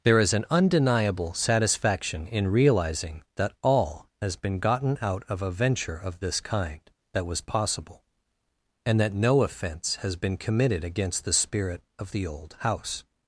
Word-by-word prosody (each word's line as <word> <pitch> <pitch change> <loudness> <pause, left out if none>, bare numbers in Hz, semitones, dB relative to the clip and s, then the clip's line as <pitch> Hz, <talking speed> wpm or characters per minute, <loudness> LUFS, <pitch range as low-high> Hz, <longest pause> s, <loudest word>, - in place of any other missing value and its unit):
There 115 -1 +7
is 105 -5 +5
an 105 +1 0
undeniable 120 - +3
satisfaction 110 -7 +2
in 100 +1 -1
realizing 90 - +3 0.2
that 100 +1 -1
all 130 -4 +2
has 100 -3 -3
been 95 0 -4
gotten 135 +8 +1
out 100 -5 -3
of 100 -2 -4
a 95 - -3
venture 120 -3 0
of 90 +1 -9
this 90 -2 -1
kind 85 -8 -4 0.3
that 95 -2 -2
was 85 -1 -3
possible, - - -3 0.8
and 110 -2 +3
that 105 -1 +2
no 120 +7 +4
offense 90 -5 -3
has 95 -2 -4
been 95 +2 -3
committed 120 +4 +1
against 90 +1 -2
the - - -3
spirit 95 -4 +2 0.2
of 105 -2 -10
the 100 -3 -3
old 80 -1 -11
house. - - -3
100 Hz, 165 wpm, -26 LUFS, 90-115 Hz, 0.8 s, There